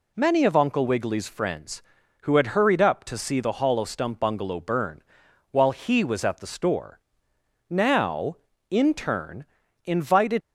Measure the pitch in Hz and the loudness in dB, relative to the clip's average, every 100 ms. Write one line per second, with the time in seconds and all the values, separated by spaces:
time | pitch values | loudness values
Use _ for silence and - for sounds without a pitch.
0 | _ - 311 339 254 156 143 143 127 127 | _ -2 2 4 4 4 2 0 0 0
1 | 113 110 98 - 104 78 76 - _ _ | 0 -4 -4 -6 -6 -6 -12 -18 _ _
2 | _ _ - 147 120 202 208 170 196 - | _ _ 2 2 4 2 4 4 2 2
3 | - 120 - 135 117 - 135 117 104 - | -8 -10 -4 -2 -2 -2 0 0 -2 -4
4 | 123 113 110 107 98 87 82 123 95 76 | -6 -2 -2 -2 -4 -6 -4 -2 -4 -8
5 | _ _ _ _ _ 135 135 - - 247 | _ _ _ _ _ 2 2 0 0 0
6 | 160 104 104 - 95 - 90 87 52 - | 2 0 -2 -2 -12 -4 -2 -2 -6 -20
7 | _ _ _ _ _ _ _ 180 233 262 | _ _ _ _ _ _ _ -2 2 2
8 | 98 76 110 170 _ _ _ 214 285 302 | 0 -2 -6 -8 _ _ _ 0 2 0
9 | - 104 - 87 147 _ _ _ - 175 | -2 -4 -4 -14 -18 _ _ _ -4 -2
10 | 143 185 220 220 _ | 4 2 4 -2 _